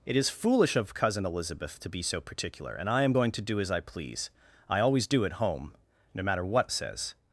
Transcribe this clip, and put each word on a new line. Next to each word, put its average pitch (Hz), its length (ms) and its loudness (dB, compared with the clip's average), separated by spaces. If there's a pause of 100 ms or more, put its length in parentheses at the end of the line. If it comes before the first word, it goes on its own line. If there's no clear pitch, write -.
It 123 120 -4
is 135 160 2
foolish 226 440 4
of 110 200 0
Cousin 101 320 0
Elizabeth 82 520 -4
to - 100 -8
be 90 120 -6
so 87 180 -4
particular, - 540 -8
and 85 160 -4
I 127 140 2
am 135 100 4
going 123 220 4
to - 80 -6
do 107 180 -2
as 95 100 0
I 87 120 0
please. 65 500 -10 (380)
I 95 100 2
always 127 300 4
do 131 160 4
at 85 180 -2
home, 73 320 -2 (400)
no 95 80 -4
matter 92 220 0
what 113 260 2
says. - 420 -6 (200)